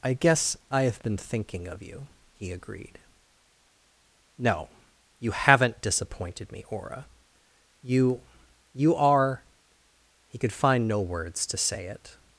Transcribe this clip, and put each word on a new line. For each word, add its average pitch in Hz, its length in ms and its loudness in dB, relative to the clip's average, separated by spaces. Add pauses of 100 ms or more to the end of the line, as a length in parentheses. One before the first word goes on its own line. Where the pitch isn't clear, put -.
"I 131 100 0
guess 160 440 2 (120)
I 135 140 2
have 123 200 0
been 107 140 -2
thinking 95 500 -8
of - 160 -12
you," - 260 -14 (260)
he 92 180 -10
agreed. - 480 -14 (1400)
"No, 95 320 0 (480)
you 117 140 -4
haven't 127 500 4
disappointed - 720 -6
me, - 180 -14
Aura. 120 380 -12 (760)
You 127 400 2 (500)
you 151 240 4
are" 139 480 4 (840)
He - 100 -14
could 120 140 0
find 127 340 2
no 104 160 0
words 85 460 -6
to - 100 -6
say - 280 -4
it. - 300 -16 (240)